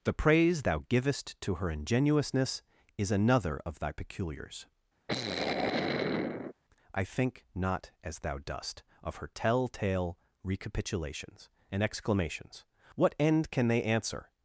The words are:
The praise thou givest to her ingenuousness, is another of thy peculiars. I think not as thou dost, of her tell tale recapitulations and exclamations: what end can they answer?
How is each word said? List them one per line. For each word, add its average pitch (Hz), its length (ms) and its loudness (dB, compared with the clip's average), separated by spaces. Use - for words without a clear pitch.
The - 100 2
praise 165 500 4
thou 78 260 0
givest 127 520 0
to 95 140 0
her 85 140 -2
ingenuousness, 127 920 2
is 98 140 0
another 101 560 4
of 78 100 -8
thy 76 140 -2
peculiars. - 760 -8
I 98 100 0
think - 400 -2
not 92 380 -2
as 82 180 -8
thou 71 180 -4
dost, - 440 -8
of - 140 -6
her - 160 -10
tell 120 340 0
tale 92 500 -2
recapitulations - 1080 -6
and 98 140 0
exclamations: - 800 -2
what - 240 2
end 156 300 4
can 120 180 2
they 117 160 2
answer? - 460 -2